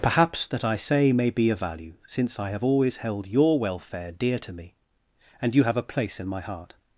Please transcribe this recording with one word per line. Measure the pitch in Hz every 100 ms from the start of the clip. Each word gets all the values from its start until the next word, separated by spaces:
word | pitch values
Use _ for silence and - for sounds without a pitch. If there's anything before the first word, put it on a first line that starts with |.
Perhaps | 123 165 165 - -
that | 123
I | 117 107
say | - 143 139
may | 123 123
be | 120 113
of | 101
value | 90 80 82 85 -
since | - 123 -
I | 101
have | 104
always | 123 135 131 -
held | 117 101 95
your | 120 156 151
welfare | 104 90 - 90 87
dear | 85 123 123
to | -
me, | 87 85 _ _ _ _ _ _ _
and | 120
you | 127
have | 117 117
a |
place | - - 110 -
in | 92
my | 95
heart. | 90 90 87 - _